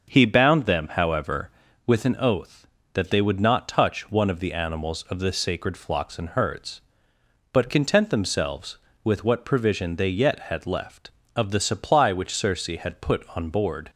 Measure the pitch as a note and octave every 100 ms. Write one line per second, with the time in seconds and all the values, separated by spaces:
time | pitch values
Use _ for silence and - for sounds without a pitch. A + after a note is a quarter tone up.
0 | _ C#3+ A#2 B2 C3+ D#3+ G#2 E2+ D#2 -
1 | E2+ D#2+ D2+ D2 - _ _ _ - A2+
2 | C3 - B2+ F#2 - - _ _ _ -
3 | F2+ G#2 G2+ G2 G#2+ A#2+ - - G2+ -
4 | - G#2+ G2+ E2+ F2+ D#2+ E2 D#2+ D#2 E2
5 | - F2+ F#2+ - - F2 G2 F2+ - D2+
6 | D2 - E2+ - F#2 - - - _ _
7 | _ _ _ _ _ C3 A#2+ D3+ C#3 G3+
8 | G#3 A#2+ F#2 - D2 C#2 - - _ _
9 | A2 G2+ G#2 A#2 - C3+ A2 F#2+ F2 E2+
10 | F#2+ F#2 C#3 - - D#2+ - F2+ - -
11 | - _ _ - G2+ G#2 - G#2 - D#3
12 | A#2+ F2+ F2+ - G#2+ F2+ - E2 F2 -
13 | - A2 - - E2 G2+ G2+ D2 D#2+